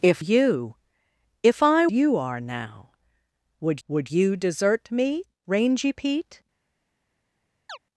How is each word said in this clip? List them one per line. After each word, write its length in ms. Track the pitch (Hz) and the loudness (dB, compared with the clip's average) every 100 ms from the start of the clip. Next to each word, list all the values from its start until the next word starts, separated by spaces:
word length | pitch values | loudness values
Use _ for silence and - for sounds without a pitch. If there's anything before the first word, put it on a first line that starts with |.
"If 220 | 180 170 | 4 2
you 580 | 160 233 269 151 117 - _ _ _ _ _ _ 226 | 2 2 2 0 -6 -14 _ _ _ _ _ _ 2
if 160 | - | 4
I 240 | 294 311 339 | 2 4 2
you 240 | 226 294 | 2 2
are 240 | 214 127 123 | 0 -2 -6
now, 520 | 120 120 113 107 110 _ _ _ _ _ _ _ | -8 -10 -10 -14 -20 _ _ _ _ _ _ _
would 240 | 156 147 - | -4 -4 -4
would 260 | 151 139 | -4 -2
you 240 | 160 196 | 0 0
desert 560 | 196 185 156 202 220 - | 0 -4 -2 0 -2 -4
me, 320 | 240 269 311 392 _ - | -2 -2 -4 -10 _ -4
Rangy 460 | 202 240 254 277 | 0 0 0 -2
Pete?" 500 | - 277 285 - - _ _ _ _ _ _ _ _ _ _ _ _ - 571 _ | -4 -4 -4 -6 -20 _ _ _ _ _ _ _ _ _ _ _ _ -20 -20 _